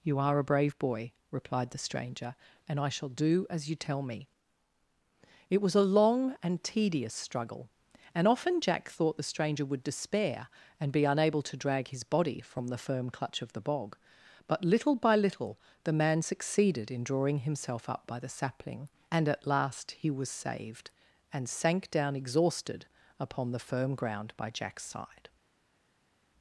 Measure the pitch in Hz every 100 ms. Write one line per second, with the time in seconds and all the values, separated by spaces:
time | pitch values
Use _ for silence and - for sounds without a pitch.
0 | 160 139 139 143 139 143 147 - 135 113
1 | 117 _ _ 139 - 127 123 135 - 135
2 | 123 127 120 - - _ - 147 143 -
3 | 143 123 156 175 - 170 147 160 - 143
4 | 135 113 - _ _ _ _ _ _ _
5 | _ _ - - _ 190 196 202 196 202
6 | 214 247 262 262 175 180 - 220 208 160
7 | 113 - - 123 117 110 127 _ _ -
8 | - 170 196 247 349 359 240 165 - -
9 | 160 - 147 - 151 143 139 139 147 -
10 | - 202 190 110 117 - - _ 143 147
11 | 143 143 156 151 - 135 143 135 123 127
12 | - 151 170 120 - - 123 123 - 131
13 | 127 - 123 - 120 110 143 147 104 -
14 | _ - - - - 160 170 226 302 262
15 | 226 214 196 - 110 107 _ _ - 156
16 | 156 160 - - - - 202 135 107 123
17 | 120 135 139 147 127 147 - 117 - 131
18 | - 120 131 - 131 - - 120 143 _
19 | _ 165 151 - 143 139 139 - - -
20 | 160 135 131 - 131 120 107 113 - _
21 | _ _ _ 143 123 - 165 180 - 160
22 | 143 139 131 135 170 - - - - _
23 | _ _ 131 - 123 120 - 127 131 135
24 | 120 104 110 - 110 - 107 - - -
25 | - - - _ _ _ _ _ _ _
26 | _ _ _ _